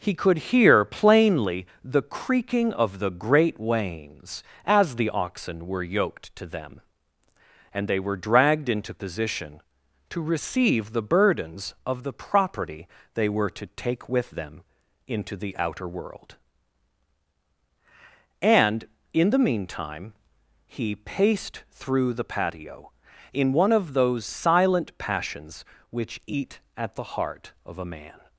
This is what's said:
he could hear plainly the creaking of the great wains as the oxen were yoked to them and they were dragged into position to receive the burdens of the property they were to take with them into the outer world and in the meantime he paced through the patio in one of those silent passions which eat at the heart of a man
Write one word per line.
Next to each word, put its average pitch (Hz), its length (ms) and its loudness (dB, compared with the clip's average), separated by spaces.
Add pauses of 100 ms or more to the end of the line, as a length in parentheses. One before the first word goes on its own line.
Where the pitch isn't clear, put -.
he 196 140 0
could 170 340 2
hear 160 340 8
plainly 165 840 4 (180)
the 135 160 0
creaking 240 720 -2
of 98 240 0
the 98 140 -2
great 127 480 2
wains 90 840 -4 (240)
as 190 300 4
the 113 160 0
oxen 90 560 -6
were 92 160 -4
yoked 90 540 -4
to 92 100 -10
them 78 340 -12 (920)
and 101 160 -4
they 98 120 0
were 98 180 -2
dragged 131 500 4
into 107 280 -4
position 87 680 -6 (480)
to 170 140 -6
receive 151 680 0
the 113 100 0
burdens 107 720 0 (100)
of 123 160 -4
the 127 120 -8
property 92 720 -2 (260)
they 110 160 0
were 104 220 0
to - 160 -12
take - 420 -6
with 123 220 -2
them 76 320 -10 (440)
into 107 300 -4
the 98 220 -8
outer 85 300 -4
world 87 480 -12 (2000)
and 117 440 4 (260)
in 170 200 2
the 269 60 2
meantime 98 760 -2 (520)
he 107 300 -6
paced - 760 -2
through 131 440 -2
the 113 100 -6
patio 80 680 -6 (420)
in 135 180 2
one 190 220 4
of 185 180 0
those 123 320 2
silent 180 760 0
passions - 680 -8 (240)
which 117 360 -6
eat - 340 -6 (180)
at 113 180 -6
the - 240 -8
heart 78 320 -6 (140)
of 85 120 -12
a 90 80 -8
man 76 360 -14 (160)